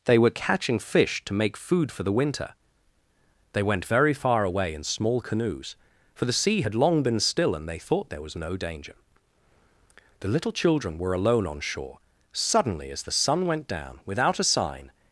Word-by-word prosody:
They 120 -2 +7
were 115 0 +7
catching - - 0
fish - - +2
to - - -6
make 105 0 0
food 175 -4 0
for - - -7
the 100 - 0
winter. 135 +6 -1 1.0
They 105 - 0
went 100 -4 0
very 150 +6 +4
far 120 -5 +2
away 95 -3 -1
in 75 -1 -12
small 115 +3 0
canoes, 110 - -5 0.4
for - - -3
the 120 -2 +1
sea 200 -2 +3
had 105 -10 -2
long 155 +6 +4
been 120 -4 0
still - - +3
and 75 +2 -9
they 80 -1 -7
thought - - -2
there 75 - -9
was 75 +3 -12
no 85 +2 -6
danger. 85 -5 -9 1.3
The - - -6
little 170 +9 0
children 150 - +1
were 90 +1 -2
alone 110 +3 +2
on 75 -3 -8
shore. - - -6 0.3
Suddenly 70 -3 +1
as 70 - -7
the - - -11
sun 155 +7 +3
went 155 -4 -2
down, 70 - -9
without - - +1
a - - 0
sign 65 0 +1
105 Hz, 190 wpm, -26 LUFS, 85-130 Hz, 1.3 s, They